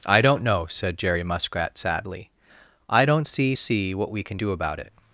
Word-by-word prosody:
"I 100 +2 +6
don't 140 +2 +5
know," 100 -8 0
said 90 +1 -2
Jerry 85 -2 0
Muskrat 85 0 -3
sadly. - - -5 0.6
"I - - +6
don't 150 +1 +2
see 135 -3 0
see 100 -7 +2
what 105 +1 -4
we 105 -2 -5
can 105 -1 -10
do 100 +1 -3
about 80 -5 -4
it. - - -16
100 Hz, 200 wpm, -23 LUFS, 90-120 Hz, 0.6 s, I